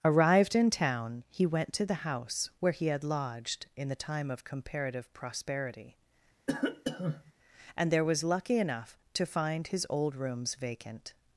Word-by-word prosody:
Arrived 165 +7 +8
in 230 0 +7
town, 120 - 0
he 185 - +2
went 165 -2 0
to 210 - +2
the 200 -4 -1
house 125 -7 -2
where 180 0 +4
he 160 +1 -2
had 145 -2 0
lodged 135 -6 -3
in 140 +1 -5
the 135 - -3
time 150 0 -4
of 125 - -7
comparative 130 -2 -5
prosperity, 125 -2 -6 1.8
and 170 0 +2
there 160 -1 +6
was 160 -1 +3
lucky 185 +8 +2
enough 120 - -2 0.2
to 180 - +3
find 160 -1 -2
his 190 -2 0
old 150 -1 0
rooms 125 -2 -3
vacant. 115 -2 -9
150 Hz, 155 wpm, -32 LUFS, 125-165 Hz, 1.8 s, Arrived